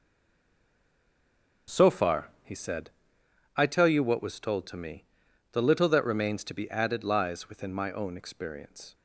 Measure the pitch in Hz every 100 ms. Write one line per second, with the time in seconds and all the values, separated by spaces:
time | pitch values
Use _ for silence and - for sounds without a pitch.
0 | _ _ _ _ _ _ _ _ _ _
1 | _ _ _ _ _ _ - - 185 185
2 | 90 76 - _ - 98 - 82 76 _
3 | _ _ _ _ _ - 143 180 170 147
4 | 120 117 101 - - 101 - 90 82 76
5 | _ _ _ _ _ 120 123 160 175 151
6 | - 107 104 104 - - 104 107 113 117
7 | 101 104 90 87 - 104 98 95 98 95
8 | 98 90 - - 85 73 78 - - _